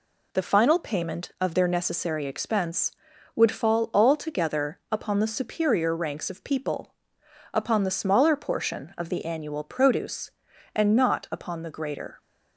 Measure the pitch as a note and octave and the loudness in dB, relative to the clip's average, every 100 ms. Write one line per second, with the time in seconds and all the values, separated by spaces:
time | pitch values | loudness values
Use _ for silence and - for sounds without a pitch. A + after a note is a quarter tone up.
0 | _ _ _ - - G3+ B3 E4+ - G3+ | _ _ _ -4 2 4 6 2 0 -2
1 | E3 E3+ - _ F#3 E3 F3+ F3 - F3 | -2 -6 -10 _ 0 2 2 0 -2 -4
2 | E3+ D#3 C#3 - - G#3+ E3 E3+ - _ | -4 -2 -4 -6 -4 -2 -2 -4 -6 _
3 | _ - - - A3 - A3 A3+ A3+ G3+ | _ -20 -12 2 4 4 0 2 2 4
4 | A#3 D4 D#4+ - D#3+ D3+ D3 - _ G#3+ | 4 4 0 -2 -2 0 -4 -6 _ -6
5 | - G3+ A3 - A3+ - D#4+ G3 E3 E3 | 0 0 0 -2 -6 -2 0 2 0 -2
6 | D#3+ D3 - F3+ - C4+ A3 D3+ - _ | -4 -4 -8 -10 -4 -2 0 -4 -8 _
7 | _ _ _ - - G#3+ A3 A3 F#3+ F#3 | _ _ _ -20 -4 -4 2 2 2 -2
8 | F#3 G#3 D#4 D4 - E3+ - - D#3+ - | 2 4 4 2 -2 -4 -4 -8 -10 -10
9 | E3+ F3 - D#3+ D3+ D3 D3+ - C4+ G#3 | -4 -4 -4 -6 -6 -6 -6 2 2 2
10 | - - - _ _ - - - G#3 A3 | -4 -10 -12 _ _ -20 -8 0 4 4
11 | B3 - - - - E3 E3 D3+ D3+ D3 | 4 0 -4 -8 -6 -6 -8 -6 -6 -6
12 | - - _ _ _ | -10 -14 _ _ _